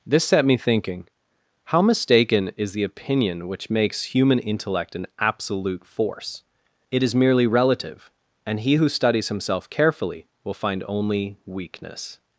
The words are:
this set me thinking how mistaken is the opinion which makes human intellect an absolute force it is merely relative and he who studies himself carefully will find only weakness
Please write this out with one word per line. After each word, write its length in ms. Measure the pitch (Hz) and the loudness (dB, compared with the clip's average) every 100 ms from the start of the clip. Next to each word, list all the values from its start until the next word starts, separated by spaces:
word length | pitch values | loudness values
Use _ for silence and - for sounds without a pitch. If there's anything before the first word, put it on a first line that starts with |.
this 200 | - 151 | 2 0
set 200 | - 175 | 4 4
me 120 | 135 123 | 6 4
thinking 500 | - 113 98 92 - _ _ _ _ _ - | 4 0 0 -10 -14 _ _ _ _ _ 0
how 160 | 165 | 2
mistaken 680 | 208 226 - 120 117 107 92 - | 4 2 4 4 6 2 0 -4
is 160 | 104 | -6
the 120 | 101 | -2
opinion 640 | 98 - - 135 104 85 87 | -4 -6 -2 0 0 -2 -8
which 220 | 95 - | -10 -2
makes 340 | 110 107 - | 0 0 -2
human 360 | - 131 135 127 | -2 2 4 2
intellect 560 | 107 107 - 92 85 92 | 0 -6 -4 -4 -4 -10
an 100 | 92 - | -12 -2
absolute 640 | 107 - - 98 95 92 | -2 -2 -8 -4 -4 -6
force 600 | _ - 107 - - - _ _ _ _ _ | _ -4 -4 -4 -16 -18 _ _ _ _ _
it 120 | 127 | -2
is 120 | 127 123 | 0 2
merely 300 | 131 127 120 | 4 4 4
relative 640 | 120 131 123 78 - - _ _ _ - | 2 2 0 -4 -14 -20 _ _ _ -6
and 140 | 107 | -4
he 160 | 120 | 0
who 160 | 151 151 | 2 2
studies 400 | - 123 117 - | 2 0 0 -2
himself 400 | 104 - 92 - | -6 -4 -4 -4
carefully 580 | - 156 - 92 82 - _ | 0 0 0 -8 -8 -16 _
will 100 | - | -10
find 300 | - 104 95 - | -6 -4 -4 -4
only 500 | 101 104 101 101 101 | -4 -2 -2 -4 -10
weakness 760 | - 95 87 - - - - - _ | -12 -12 -12 -14 -16 -14 -16 -18 _